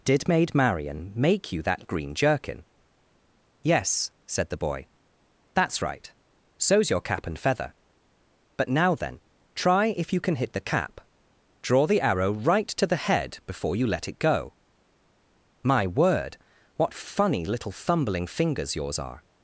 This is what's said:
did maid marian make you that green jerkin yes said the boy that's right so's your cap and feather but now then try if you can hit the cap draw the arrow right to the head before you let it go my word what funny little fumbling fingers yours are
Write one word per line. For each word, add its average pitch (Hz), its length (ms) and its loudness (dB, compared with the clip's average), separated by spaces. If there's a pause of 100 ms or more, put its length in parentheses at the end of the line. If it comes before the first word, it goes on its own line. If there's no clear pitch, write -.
did 139 240 2
maid 165 280 4
marian 87 580 0
make 156 380 0
you 82 100 -2
that 90 240 -2
green 73 300 -4
jerkin 143 500 0 (960)
yes - 480 0 (160)
said - 240 -4
the 76 140 -4
boy 69 240 -4 (680)
that's - 300 0
right 71 280 -8 (460)
so's 208 320 2
your 90 120 2
cap - 260 -4
and 80 100 -6
feather - 380 -2 (840)
but 127 100 0
now 160 280 2
then - 260 -8 (320)
try 190 340 2
if 196 240 -2
you 180 80 2
can 175 180 0
hit 113 160 -4
the - 160 -6
cap 90 340 -4 (600)
draw 131 240 4
the 202 140 2
arrow 98 320 2
right 160 360 0
to - 180 0
the 170 160 0
head 80 440 0
before 87 300 -2
you 123 100 2
let 92 220 -2
it - 120 -12
go 101 340 0 (1080)
my 127 240 2
word 104 520 0 (400)
what - 280 -4
funny 156 380 0
little 107 280 -4
fumbling 110 560 0
fingers 147 480 -2
yours 71 220 -4
are 64 260 -10 (200)